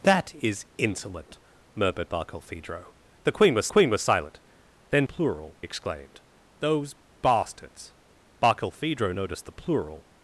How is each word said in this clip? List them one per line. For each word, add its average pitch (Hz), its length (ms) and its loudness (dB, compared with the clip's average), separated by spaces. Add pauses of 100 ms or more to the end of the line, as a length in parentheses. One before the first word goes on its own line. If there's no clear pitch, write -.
"That 190 300 2
is 110 320 -4 (140)
insolent," 95 580 -4 (380)
murmured 92 340 -2
Barkilphedro. 85 880 -10 (280)
The 151 80 2
queen 196 220 6
was 107 140 2
queen 190 220 6
was 104 140 2
silent; 82 400 0 (480)
then 143 160 2
plural 87 580 -4
exclaimed, - 640 -10 (380)
"Those 147 360 -2 (240)
bastards!" - 760 -2 (460)
Barkilphedro 113 760 0
noticed 95 340 -6
the - 60 -14
plural. 82 540 -4 (180)